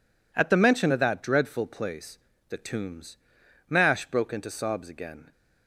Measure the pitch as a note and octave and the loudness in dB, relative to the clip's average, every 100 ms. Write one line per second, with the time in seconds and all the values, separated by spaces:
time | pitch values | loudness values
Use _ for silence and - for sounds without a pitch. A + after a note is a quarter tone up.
0 | _ _ _ - E3 F#3 A3+ B3 D#3+ C3 | _ _ _ -4 2 6 6 4 2 4
1 | B2+ G2+ - C#3 C#3+ - G#2+ - G#2 D#2 | 2 0 2 2 2 -4 -6 -6 -8 -8
2 | - - _ _ _ F#2+ - A2+ F#2+ E2 | -14 -20 _ _ _ -12 -6 -6 -6 -10
3 | D#2 - _ _ _ _ _ E3+ F3 B2+ | -16 -20 _ _ _ _ _ 2 2 2
4 | - B2 A2+ A2+ G#2 - A2 G#2+ F2 E2 | -2 -2 -2 -6 -8 -6 -4 -4 -8 -12
5 | E2+ D2+ - _ _ _ | -14 -14 -20 _ _ _